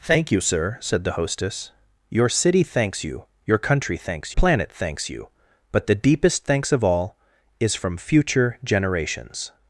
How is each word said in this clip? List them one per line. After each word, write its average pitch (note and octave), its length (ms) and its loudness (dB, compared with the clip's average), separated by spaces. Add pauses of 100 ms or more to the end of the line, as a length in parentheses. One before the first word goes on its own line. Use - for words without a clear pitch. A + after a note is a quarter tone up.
"Thank D#3+ 280 0
you, G2 100 4
sir," F2 380 -2
said - 240 -2
the F2+ 80 -2
hostess. - 600 -6 (360)
"Your A#2+ 180 2
city F3+ 360 2
thanks A2 400 -2
you; C#2 220 -10 (200)
your G#2+ 140 2
country C3+ 380 -2
thanks - 360 -10
planet D3+ 400 2
thanks D#2+ 360 -6
you. A#1 220 -12 (420)
But G#2+ 140 0
the G#2+ 80 4
deepest D3+ 520 2
thanks C#3 260 0
of B2 120 2
all F2+ 320 0 (440)
is A2+ 160 0
from F2 200 -4
future B2+ 680 0
generations." F#2 880 -2 (180)